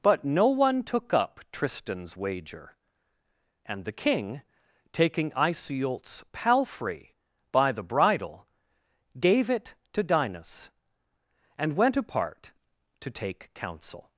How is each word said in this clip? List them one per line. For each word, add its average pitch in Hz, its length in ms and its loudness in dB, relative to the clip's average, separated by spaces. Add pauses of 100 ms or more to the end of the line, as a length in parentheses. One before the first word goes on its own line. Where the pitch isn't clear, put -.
But 196 240 4
no 160 220 4
one 262 360 2
took - 300 -4
up - 280 0 (120)
Tristan's 92 640 -6
wager, 87 600 -8 (880)
and 98 200 -8
the 107 80 -6
King, 139 500 -2 (500)
taking 160 420 0
Iseult's 135 960 -2
palfrey 131 840 -2 (360)
by 135 220 4
the 104 100 -6
bridle, 113 640 0 (720)
gave 202 320 4
it - 240 -4 (180)
to 214 120 -2
Dinas, 127 640 -2 (880)
and 147 180 -2
went 240 220 4
apart 95 560 -4 (480)
to 127 100 -8
take - 440 -8
counsel. - 520 -10 (100)